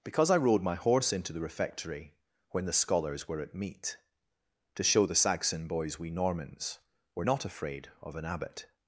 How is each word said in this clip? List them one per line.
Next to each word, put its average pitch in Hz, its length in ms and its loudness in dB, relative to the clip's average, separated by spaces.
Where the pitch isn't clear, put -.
'Because 160 280 4
I 185 60 8
rode 117 260 6
my 87 120 0
horse 120 380 4
into 90 180 -4
the 82 100 -4
refectory, 78 720 -6
when 92 160 -2
the 85 80 -2
scholars 78 540 0
were 80 120 -4
at 76 140 -8
meat, - 440 -8
to - 80 -4
show 104 220 6
the 87 80 -6
Saxon 85 540 0
boys 78 320 -2
we 85 100 -6
Normans 85 720 -4
were 87 120 -4
not 131 220 0
afraid 71 440 -8
of 76 140 -10
an 80 100 -6
Abbot. - 440 -6